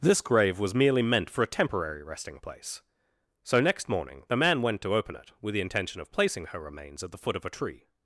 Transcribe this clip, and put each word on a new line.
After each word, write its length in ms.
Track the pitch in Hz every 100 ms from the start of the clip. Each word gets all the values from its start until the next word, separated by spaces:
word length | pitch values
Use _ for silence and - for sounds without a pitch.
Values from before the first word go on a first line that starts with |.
This 200 | 156 202
grave 360 | - 117 101 90
was 160 | 101
merely 300 | 120 139 127
meant 260 | 117 120 -
for 140 | -
a 100 | 113
temporary 500 | - 165 98 80 76
resting 360 | 73 76 - 73
place; 420 | 82 71 - - _ _ _ _ _ _
so 180 | - 123
next 260 | 156 - -
morning 360 | 95 67 67 -
the 80 | 123
man 260 | 165 151
went 180 | 117 104
to 140 | 98
open 200 | 107 -
it, 160 | 67 - _
with 100 | 107
the 80 | 101
intention 400 | 92 107 90 92
of 100 | 80
placing 360 | - 202 - 80
her 120 | 87
remains 440 | 76 73 73 73
at 80 | 90
the 80 | 98
foot 160 | -
of 100 | 92
a 60 | 92
tree. 340 | - 117 69 _ _